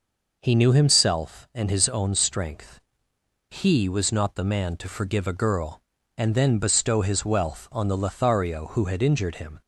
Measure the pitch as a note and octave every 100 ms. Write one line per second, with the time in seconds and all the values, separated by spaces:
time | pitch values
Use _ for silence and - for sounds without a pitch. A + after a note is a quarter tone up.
0 | _ _ _ _ - A#2 A#2+ C3 D3 -
1 | G#2+ E2 D#2 - - A#2 G#2 G2+ G2 A#2+
2 | G2 G2 - G#2 E2 D2 - - _ _
3 | _ _ _ _ _ - G3 D3 F#2+ G2
4 | F#2+ A2 G2+ - F#2+ G#2 F2+ F2 F#2 -
5 | G2 G#2+ F#2 F2+ A2 F#2+ D2+ - _ _
6 | _ - A2+ A2 C#3 A2+ G#2 - - A2
7 | G2 G2 G#2+ G#2+ E2 - - A#2 G2+ F#2+
8 | G2 - B2+ A2 F2+ D#2+ D#2 - F#2 F#2
9 | C3 D3 F#2 - D#2+ D2+